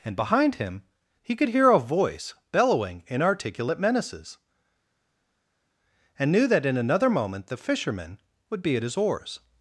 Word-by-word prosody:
And - - -8
behind 285 -1 +2
him 95 -1 -8 0.4
he 240 - -4
could 295 +3 +1
hear 260 +2 +6
a 220 -6 +7
voice 120 - -2 0.2
bellowing 90 -4 +1
inarticulate 165 -2 -2
menaces, 205 - -2 1.8
and 140 +3 +1
knew 230 +8 +4
that 160 - +3
in 135 -2 0
another 125 - +2
moment 100 - -3
the 125 - -8
fisherman 100 - -5 0.3
would 215 -4 -6
be 155 -8 0
at 115 - -3
his 120 - -5
oars. 205 +1 -3
155 Hz, 150 wpm, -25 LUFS, -, 1.8 s, a